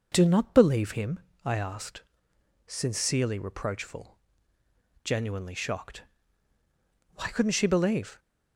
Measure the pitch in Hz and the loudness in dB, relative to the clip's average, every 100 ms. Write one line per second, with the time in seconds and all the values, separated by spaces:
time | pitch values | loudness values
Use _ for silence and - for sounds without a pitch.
0 | _ - 175 185 - 269 175 123 107 - | _ 4 6 4 6 8 8 4 -2 -4
1 | 107 185 _ _ 123 110 98 104 - - | -6 -6 _ _ -4 -2 -4 -8 -14 -16
2 | _ _ _ _ _ _ _ - 131 110 | _ _ _ _ _ _ _ -6 -4 -2
3 | - 135 120 104 98 - 107 98 - - | -2 0 -2 -4 -8 -6 -6 -6 -10 -14
4 | - _ _ _ _ _ _ _ _ _ | -16 _ _ _ _ _ _ _ _ _
5 | - 113 113 98 92 90 - - - - | -4 -4 -2 -6 -8 -10 -6 -8 -10 -20
6 | - _ _ _ _ _ _ _ _ _ | -20 _ _ _ _ _ _ _ _ _
7 | _ - - - 214 - 196 175 180 208 | _ -12 -8 -2 0 2 2 2 2 -2
8 | 98 - _ _ _ | -6 -18 _ _ _